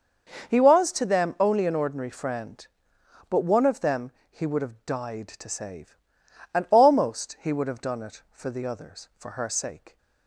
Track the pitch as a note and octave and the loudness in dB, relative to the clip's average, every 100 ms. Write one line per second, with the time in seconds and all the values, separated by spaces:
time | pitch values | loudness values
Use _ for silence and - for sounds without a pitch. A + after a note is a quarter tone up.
0 | _ _ _ - - A#3+ C4+ E4 F4+ - | _ _ _ -20 -2 6 8 6 4 -4
1 | G#3 F#3+ F3 - G3+ G#3+ F3+ D#3+ D3 C#3 | 0 2 0 0 0 2 0 0 -2 -4
2 | B2 - C3+ A#2+ G#2+ - - _ _ _ | -10 -6 -6 -6 -10 -18 -20 _ _ _
3 | _ _ _ F#3 E3+ G#3+ C4+ A#3+ D#3 B2+ | _ _ _ -2 2 2 2 0 -2 -2
4 | B2+ _ _ - D#3 D3 C3+ A2+ - B2+ | -8 _ _ -8 -4 -4 -4 -10 -8 -8
5 | A#2+ A2 G#2+ - A2+ - G#2 F2+ D2 _ | -6 -12 -14 -18 -14 -12 -10 -12 -18 _
6 | _ _ _ - - F3+ F3+ A3 C#4 C#4 | _ _ _ -20 -6 -6 4 8 8 6
7 | C3 - - - D#3+ D3 C3+ A#2+ C3 A#2+ | 0 -6 -14 -8 -6 -4 -4 -6 -8 -8
8 | A2 - _ _ C3+ B2 B2 A#2 - - | -10 -16 _ _ -10 -8 -8 -10 -14 -20
9 | - _ - - A2+ - B2 D#2 - _ | -20 _ -14 -8 -6 -6 -8 -14 -20 _
10 | _ _ | _ _